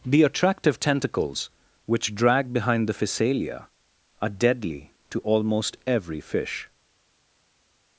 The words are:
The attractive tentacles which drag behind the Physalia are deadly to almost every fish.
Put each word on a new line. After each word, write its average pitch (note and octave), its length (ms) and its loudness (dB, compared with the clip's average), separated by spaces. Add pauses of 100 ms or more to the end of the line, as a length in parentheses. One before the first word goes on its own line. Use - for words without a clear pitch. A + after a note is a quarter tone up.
The C#3+ 180 6
attractive D#3+ 560 2
tentacles G#2 720 -2 (340)
which A2 300 -2
drag B2 360 2
behind A#2 380 0
the A2+ 40 -2
Physalia A2 720 -2 (520)
are A2 100 -2
deadly G2+ 640 -2 (160)
to - 100 -4
almost G#2+ 560 0 (100)
every E2+ 360 -2
fish. - 480 -6 (1300)